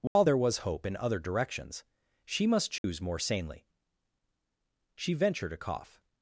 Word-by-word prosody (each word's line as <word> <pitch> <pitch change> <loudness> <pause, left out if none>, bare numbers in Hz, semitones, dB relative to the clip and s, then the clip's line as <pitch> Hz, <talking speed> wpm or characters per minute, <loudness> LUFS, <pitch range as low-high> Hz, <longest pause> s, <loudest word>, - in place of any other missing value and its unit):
While 205 0 +5
there 145 -7 +6
was 125 -2 +3
hope - - -4
in 100 0 -3
other 115 -1 0
directions, 90 +1 -3 0.4
she 205 - +1
must 220 -3 +4
choose 95 -4 -4
more 90 -2 -3
sanely. 90 -9 -2 1.3
She 175 - -1
ventured 170 - +1
a 80 - -8
cough. - - -8
110 Hz, 155 wpm, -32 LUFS, -, 1.3 s, there